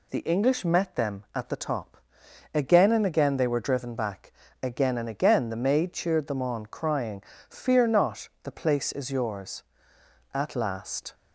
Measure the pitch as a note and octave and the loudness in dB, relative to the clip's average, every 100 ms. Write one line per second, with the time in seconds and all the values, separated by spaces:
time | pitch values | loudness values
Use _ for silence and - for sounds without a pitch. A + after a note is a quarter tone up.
0 | _ B2+ - F3+ A3+ B3+ E3+ E3+ G3 - | _ -6 0 2 2 0 2 2 0 -2
1 | A2 G2+ - C3 - - - A2 - _ | -4 -4 -8 -8 -6 -6 -4 -6 -6 _
2 | _ _ - - - D#3 C3+ F3 G3+ A3+ | _ _ -20 -20 -4 -4 6 6 6 4
3 | G3+ D#3 C#3+ C#3 B2 A#2+ G#2+ B2+ A#2+ A#2 | 2 2 2 2 0 0 0 -2 -2 -4
4 | G#2+ G2+ - _ - _ C3 A#2+ C3 B2 | -4 -6 -20 _ -20 _ -6 0 0 0
5 | A#2 G#2+ F#3+ G#3 A#2 A2+ C3 D3 F3+ - | -4 0 2 2 0 -2 2 2 0 -4
6 | E3+ D#3+ C#3+ C3+ B2+ A#2 G#2+ - D#3+ D3 | 0 0 0 -4 -2 -4 -8 -6 -2 -2
7 | A#2 G2+ - - - - - B3+ A#3 A3 | -2 -6 -12 -20 -20 -6 2 2 4 2
8 | C3 G#2 - _ - - D#3+ D3 - - | 2 -4 -18 _ -12 -2 0 0 -2 -8
9 | B2+ C3+ A#2 G2+ F#2+ - _ _ _ _ | -4 -2 -2 -4 -10 -14 _ _ _ _
10 | _ _ _ C3+ D3 B2+ G#2+ F#2+ - - | _ _ _ -4 -4 -2 -2 -4 -8 -12
11 | - _ _ | -12 _ _